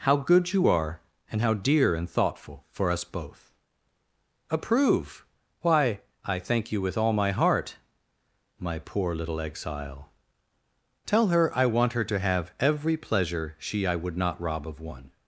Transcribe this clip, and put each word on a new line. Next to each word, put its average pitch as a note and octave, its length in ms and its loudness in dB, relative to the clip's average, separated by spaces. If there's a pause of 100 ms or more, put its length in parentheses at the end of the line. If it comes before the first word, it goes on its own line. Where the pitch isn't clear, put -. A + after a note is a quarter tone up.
"How C#3 100 6
good F3 360 4
you F#3 160 4
are, D#2+ 360 2 (280)
and A2 120 -2
how A2+ 120 2
dear A2+ 400 2
and E2+ 160 -2
thoughtful D#2+ 600 -2
for F#2 200 -2
us F2 140 -2
both! - 480 -10 (1000)
Approve? D#3+ 760 0 (340)
Why, D3 420 2 (200)
I F#2 160 -2
thank A#2 320 -2
you G#2 100 0
with F#2 160 -2
all A2 160 2
my G2+ 200 2
heart. B2+ 460 0 (840)
My E2+ 180 -4
poor F2+ 340 -2
little D#2+ 280 -4
exile! D2 720 -8 (920)
Tell A3 220 2
her E3+ 260 4
I B2+ 140 2
want A#2+ 280 2
her A#2 100 0
to G2+ 160 -2
have F#2 400 0
every D3+ 360 0
pleasure E2+ 640 -2
she G2+ 280 -2
I F2 100 0
would E2+ 200 -4
not F2 240 -2
rob D#2+ 280 -4
of C#2 100 -10
one. C#2 320 -12 (160)